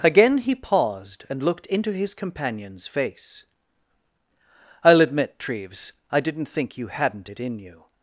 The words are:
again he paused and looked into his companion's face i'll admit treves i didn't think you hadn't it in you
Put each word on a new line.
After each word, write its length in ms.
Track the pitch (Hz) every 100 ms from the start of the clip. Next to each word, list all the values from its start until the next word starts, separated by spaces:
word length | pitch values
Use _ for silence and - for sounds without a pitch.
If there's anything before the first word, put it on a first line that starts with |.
again 360 | 170 165 233 277
he 160 | 233
paused 680 | 262 - 190 117 98 101 - -
and 140 | 135
looked 240 | 147 175 -
into 240 | 196 220
his 220 | 190 196
companion's 720 | - 185 175 135 107 101 95 -
face 580 | 147 127 - - - - _ _ _ _ _ _ _ _ _ _ _ _ -
i'll 160 | 170 165
admit 380 | 156 143 139 _
treves 560 | - 113 95 92 - _ _
i 80 | 147
didn't 280 | 147 156 147
think 300 | - 127 -
you 100 | 113
hadn't 420 | - 139 104 95
it 140 | 101
in 180 | 123 113
you 300 | 95 85 _ _